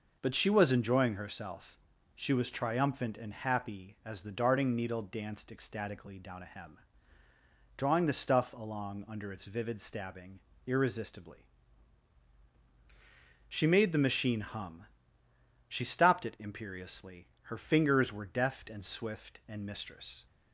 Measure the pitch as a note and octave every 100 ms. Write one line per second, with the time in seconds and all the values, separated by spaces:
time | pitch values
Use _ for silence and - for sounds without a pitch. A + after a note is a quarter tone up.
0 | _ _ C3 - F#3+ G#3+ D#3 B2+ A2 C3
1 | B2 G2+ G#2 - G#2 F2 - - _ _
2 | _ - - C3 A#2+ - A#2 A#2 C#3 C3+
3 | A#2+ G#2+ A2 - C3+ B2 B2 G2 F#2 -
4 | A2 G2+ G#2 G2 A#2+ C3 C3 A#2 A#2 A#2
5 | G2 A2 G#2 G#2+ - G#2+ - A2 G2+ G2+
6 | G2+ F#2+ F#2 F#2 F2+ G2 E2 D#2 _ _
7 | _ - - _ _ _ _ - C3+ E3
8 | E3 - - B2+ - B2 G#2+ G#2+ G2+ G2+
9 | G2 G#2+ G2+ F#2+ - G#2+ A2+ G#2+ - G#2+
10 | F#2+ F2+ F#2 F#2+ _ _ - C3 C3 G2+
11 | - - E2+ - _ _ _ _ _ _
12 | _ _ _ _ - _ _ _ _ -
13 | - - - _ _ - D#3+ F3+ G#3 D#3
14 | C3+ - C3 A2+ G2+ A2+ F#2 E2 G#2 _
15 | _ _ _ _ _ _ _ - B2 -
16 | F3 F3 A2+ - G#2 - G#2 F#2 F#2 -
17 | F#2+ F2+ - _ - A2+ - D#3+ D3+ C3+
18 | B2 G#2 G#2 B2 C3 - - G#2+ F#2+ -
19 | A2+ A2 - - - G#2+ G2+ G#2 - -
20 | - - - _ _